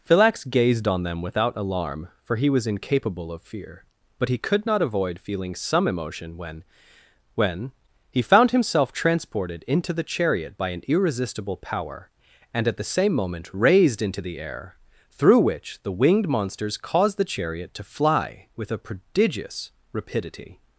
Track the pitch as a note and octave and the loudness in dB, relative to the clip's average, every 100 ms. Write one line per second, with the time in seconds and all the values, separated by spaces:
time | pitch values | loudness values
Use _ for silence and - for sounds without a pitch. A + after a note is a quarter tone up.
0 | - F3 A3 - C3 B2 A#2+ A#2 G#2+ F#2 | 6 6 6 2 -2 4 4 4 2 0
1 | F2 E2+ F2 G#2+ A#2 G#2+ G2 F#2 D#2+ D2 | -2 -2 -2 0 0 -2 -2 -2 -4 -6
2 | F2+ _ - A2+ C#3+ C3+ A2 G2+ - C#3 | -10 _ -6 0 2 2 0 -4 0 -2
3 | A2+ F2+ E2 E2+ _ G#2+ D#2+ E2+ _ _ | 0 -6 -8 -10 _ -14 -12 -18 _ _
4 | _ _ B2 B2 - G#3 A3 G#3+ D3 G#2 | _ _ -2 -2 0 0 0 0 0 0
5 | F#2 F2 - G2 F#2 F2+ - E3 F#3 F2+ | -2 -4 -8 -6 -6 -8 -2 0 0 -2
6 | D#2 - E2 E2 E2 D#2+ - _ _ _ | -6 -10 -12 -10 -12 -12 -18 _ _ _
7 | _ _ _ - G2+ F2 C3 _ _ _ | _ _ _ -2 0 0 -10 _ _ _
8 | _ B2+ - G3+ B3 B3+ - D#3+ C3+ - | _ -4 4 6 6 2 0 0 0 0
9 | E3 E3+ - G#2+ F2+ E2+ - D#3+ - E3 | 0 0 -2 -4 -4 -8 -2 -2 0 -6
10 | D#3+ - E3+ G#2 D2+ F#2+ F#2 F2 - E3 | -6 -2 0 0 -4 -6 -4 -4 0 2
11 | F#3 A#2+ B2+ - G2 F#2 - G#2 D#2+ C#2 | 2 0 -4 -4 -6 -8 -6 -6 -6 -10
12 | - _ _ _ _ A#2 A2+ G#2 - - | -16 _ _ _ _ -2 -2 -2 -4 0
13 | G3+ D3 F2+ E2+ E2+ F#2+ A#2+ F#3+ E3 A2 | 2 2 -2 -6 -8 2 6 6 4 2
14 | G#2 F#2+ F2+ D2+ D#2 B1 E2 _ _ _ | -4 -4 -8 -8 -8 -10 -12 _ _ _
15 | _ - D3 A#3+ B2+ D#2+ - - G#2 F#2 | _ 4 6 8 6 0 -8 -10 -8 2
16 | C#3 G#3 F#3 B2 G2 - G#2+ - - E3 | 4 4 2 0 -2 -4 -8 -8 -2 2
17 | G#3 G3 F#3+ - E2+ E2 F2+ - G#2 - | 2 0 -4 -2 -6 -6 -10 -12 -14 0
18 | D3+ D3+ D#2 - _ - G#2+ A2 - G2 | 2 2 -2 -12 _ -12 -6 -8 -8 -12
19 | _ - G#3+ A2 - - - _ _ A2 | _ 2 2 0 -10 -12 -16 _ _ -10
20 | - A#2 E2+ - - - _ | -4 -6 -6 -14 -18 -20 _